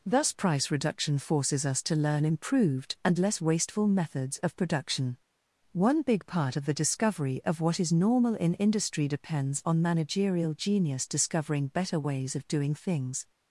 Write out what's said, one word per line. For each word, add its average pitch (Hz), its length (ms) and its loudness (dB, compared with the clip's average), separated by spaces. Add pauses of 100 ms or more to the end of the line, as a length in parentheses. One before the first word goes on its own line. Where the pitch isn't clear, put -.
Thus 254 280 2
price 151 380 0
reduction 147 480 0
forces 139 440 0
us 135 200 -2
to 165 120 0
learn 151 300 2
improved 160 720 0 (100)
and 175 140 4
less 196 200 0
wasteful 170 480 0
methods 156 520 -2
of - 160 -2
production. 135 640 -2 (560)
One 247 280 2
big 226 240 0
part 143 300 -2
of 143 100 -4
the 151 80 0
discovery 151 720 -2
of 165 160 -2
what 165 180 0
is 165 140 2
"normal" 233 400 4
in 175 220 0
industry 202 520 0
depends 143 560 -4
on 165 160 2
managerial 170 760 0
genius 170 520 0
discovering 147 600 -2
better 175 320 -2
ways 135 360 -4
of 135 120 -6
doing 147 260 0
things. 135 540 -4 (240)